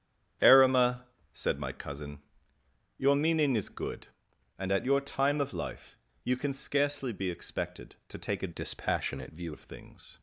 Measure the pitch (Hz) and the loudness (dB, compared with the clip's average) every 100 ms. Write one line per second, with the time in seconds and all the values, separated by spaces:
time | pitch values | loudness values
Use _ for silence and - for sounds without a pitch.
0 | _ _ _ _ 113 135 131 131 123 123 | _ _ _ _ 8 8 8 4 2 0
1 | - _ _ - 87 71 67 - 78 71 | -12 _ _ -4 -2 -2 -4 -6 -8 -6
2 | 73 71 _ _ _ _ _ _ _ _ | -6 -8 _ _ _ _ _ _ _ _
3 | 135 143 160 160 143 120 - - 71 58 | 2 2 2 2 2 2 -2 -4 -4 -6
4 | - _ _ _ _ - 92 98 127 139 | -12 _ _ _ _ -6 0 0 2 0
5 | 139 - 139 147 135 85 69 55 - - | 0 0 0 0 -2 -2 -4 -6 -16 -20
6 | _ _ - 127 143 135 - 139 143 - | _ _ -4 0 0 0 0 0 0 0
7 | 131 95 95 87 - - 87 - 60 - | -4 -2 -2 -2 -4 -2 -4 -6 -14 -16
8 | _ - - 101 92 82 80 - - 85 | _ -8 -4 -2 -4 -4 -6 -4 0 0
9 | - 67 64 78 85 76 - 64 55 55 | -2 -6 -8 -6 -6 -6 -10 -12 -12 -12
10 | - - | -12 -12